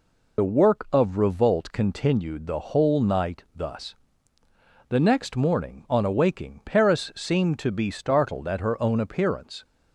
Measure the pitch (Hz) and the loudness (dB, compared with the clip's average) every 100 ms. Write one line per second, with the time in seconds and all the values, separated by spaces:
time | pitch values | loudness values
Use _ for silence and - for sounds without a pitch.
0 | _ _ _ - 98 117 208 208 - 139 | _ _ _ -2 0 4 4 2 0 2
1 | 107 95 101 90 120 85 - - 107 - | 2 2 0 2 2 2 -4 -2 -2 0
2 | 143 127 82 78 80 76 - 147 151 147 | 0 0 -2 -8 -6 -8 -2 0 2 2
3 | 107 95 87 87 _ - 80 - - - | 2 0 -2 -6 _ -8 -8 -8 -16 -20
4 | _ _ _ _ _ _ _ _ _ 123 | _ _ _ _ _ _ _ _ _ 2
5 | 175 269 - 123 147 147 67 65 - 120 | 4 2 -2 -2 0 0 -4 -14 -2 0
6 | 101 101 180 - 69 69 - 208 214 175 | 2 2 0 0 -14 -14 0 4 4 2
7 | - - - 175 180 143 131 98 107 - | -2 -12 -2 0 0 0 -2 -2 -4 -4
8 | - 139 139 65 80 92 101 117 117 113 | 0 0 0 -4 -6 -2 -2 0 0 0
9 | 107 - 190 71 - - _ _ _ | -2 -2 -2 -2 -10 -20 _ _ _